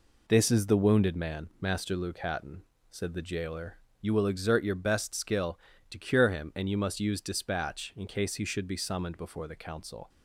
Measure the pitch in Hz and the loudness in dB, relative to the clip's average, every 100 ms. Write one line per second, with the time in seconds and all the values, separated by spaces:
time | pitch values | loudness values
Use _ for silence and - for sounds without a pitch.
0 | _ _ _ 110 - 117 101 104 104 107 | _ _ _ 4 6 4 6 6 8 6
1 | 95 82 82 78 80 _ 95 92 - 90 | 4 0 -4 -6 -10 _ -2 -2 -2 -4
2 | 90 82 87 76 69 78 _ _ _ - | -4 -4 -4 -4 -8 -16 _ _ _ -8
3 | 87 87 85 85 80 80 85 - _ _ | -6 -6 -6 -6 -4 -6 -10 -14 _ _
4 | 104 107 101 95 98 113 101 92 101 107 | 2 4 4 2 2 2 2 -2 0 0
5 | - - - 104 87 - - _ _ 95 | -2 -8 -2 -2 -2 -6 -20 _ _ -16
6 | - 131 120 85 78 - 98 101 98 - | 0 4 6 4 -6 -4 -2 0 -2 0
7 | 104 101 - 95 - 92 76 - - - | 0 0 -4 -6 -2 -2 -2 -6 -12 -10
8 | 92 - 101 - 107 - 92 92 - 95 | -8 -2 -2 -2 -4 -4 -4 -6 -4 -4
9 | 87 82 85 85 78 80 - 78 - 55 | -4 -6 -10 -10 -10 -10 -12 -12 -12 -14
10 | - _ | -16 _